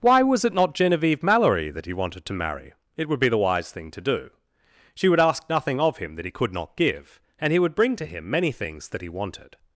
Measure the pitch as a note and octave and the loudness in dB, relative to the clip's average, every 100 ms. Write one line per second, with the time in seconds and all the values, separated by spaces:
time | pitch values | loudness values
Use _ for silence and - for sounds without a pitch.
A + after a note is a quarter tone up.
0 | A#3 C4 C4 B3+ A#3 F#3 F3+ - F3+ E3+ | 6 6 4 2 2 2 0 2 2 2
1 | D#3+ D3+ E3+ A3+ F#3+ F2+ D#2 D2+ D#2+ F2+ | 2 0 2 4 4 2 -2 -8 -6 -4
2 | F2+ E2 - G2 D#2+ C#2+ C2+ _ _ - | -4 -6 -8 -6 -4 -6 -12 _ _ -10
3 | D#3 C#3 B2 A2 F#2+ F2+ E2+ F2 D#2+ - | -4 0 2 2 2 0 -4 -14 -14 -6
4 | F2+ G#2+ - _ _ _ _ _ _ - | -4 -4 -6 _ _ _ _ _ _ 0
5 | F#3+ E3 E3 D#3 - D#3+ D3 C3 D#3+ - | 4 6 4 2 -4 -2 -2 0 0 -2
6 | E2 D#2+ E2+ - A#2 F2+ D#2+ - D#3 C#2+ | -10 -8 -10 -4 -4 -4 -8 -2 -2 -2
7 | - _ _ _ D3+ F3 F3 D#3+ A#3+ A#3+ | -12 _ _ _ 0 2 0 2 0 0
8 | D#2 E2 E2+ D3+ F3 - E2+ D2+ - F#2 | -8 -10 -4 -2 -2 -4 -10 -10 -12 -10
9 | F2+ F2 G2+ - C#2+ - _ | -8 -6 -8 -8 -20 -20 _